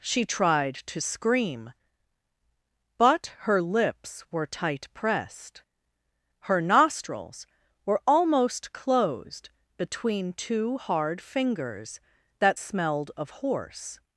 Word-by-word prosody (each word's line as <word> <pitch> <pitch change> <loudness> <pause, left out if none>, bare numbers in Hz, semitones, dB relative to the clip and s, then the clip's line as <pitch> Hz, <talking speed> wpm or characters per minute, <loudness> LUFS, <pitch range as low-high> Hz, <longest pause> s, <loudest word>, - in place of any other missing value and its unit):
She 245 -3 +1
tried 155 -9 +2
to 165 - -7
scream, 165 - -1 1.2
but 265 +8 +5
her 205 -4 +3
lips 210 +6 -2
were 160 -3 -3
tight 145 -1 -4
pressed. 220 -1 -4 0.9
Her 190 -2 +4
nostrils 265 - +2 0.4
were 205 0 +1
almost 285 -4 +3
closed 255 -2 -1 0.3
between 200 -6 -3
two 230 +6 -3
hard 165 -4 -2
fingers 130 - -4 0.4
that 195 -1 +4
smelled 155 -7 -3
of 150 - -10
horse. 275 -2 -5
200 Hz, 95 wpm, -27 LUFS, 160-245 Hz, 1.2 s, but